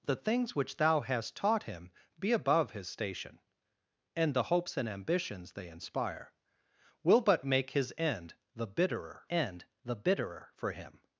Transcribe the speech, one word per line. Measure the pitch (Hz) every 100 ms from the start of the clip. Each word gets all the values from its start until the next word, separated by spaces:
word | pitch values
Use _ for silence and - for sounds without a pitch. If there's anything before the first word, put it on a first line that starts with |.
The | -
things | - - 240 247
which | 147 131 -
thou | 156 160
hast | 113 123 -
taught | - 202 220
him | - 85 87 _ _ _
be | 190
above | 226 135 160 131
his | 107 92
station, | - 104 98 - - _ _ _ _ _ _ _
and | - 160
the | 127 117
hopes | 180 175
and | - 117
ambitions | 101 98 175 - 98 87
they | - 90
inspire | 85 - 135 110 82 - _ _ _ _ _ _ _
will | 156 226
but | 208 170
make | 135 131 131
his | - 123 -
end | 165 101 85 - _
the | 113 110
bitterer | 98 180 113 82 78 _
end | 170 117 87 - _
the | 120 113
bitterer | 170 185 101 85 -
for | _ 107
him. | 87 78 - _